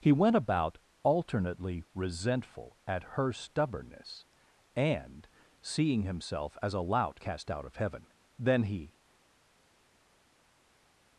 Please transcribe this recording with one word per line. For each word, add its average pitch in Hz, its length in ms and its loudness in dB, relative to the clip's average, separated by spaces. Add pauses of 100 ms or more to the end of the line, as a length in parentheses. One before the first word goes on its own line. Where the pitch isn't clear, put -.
He 151 100 8
went 196 240 6
about 92 440 2 (240)
alternately 90 800 0 (100)
resentful 92 840 -4 (100)
at 92 160 -4
her 131 280 -2
stubbornness - 920 -6 (500)
and 78 520 -2 (340)
seeing 147 400 2
himself 85 600 -4
as 101 120 -2
a 98 80 0
lout 95 400 0
cast 87 320 -8
out 76 140 -6
of - 100 -14
heaven. - 320 -6 (320)
Then 123 240 4
he 95 360 -6 (2250)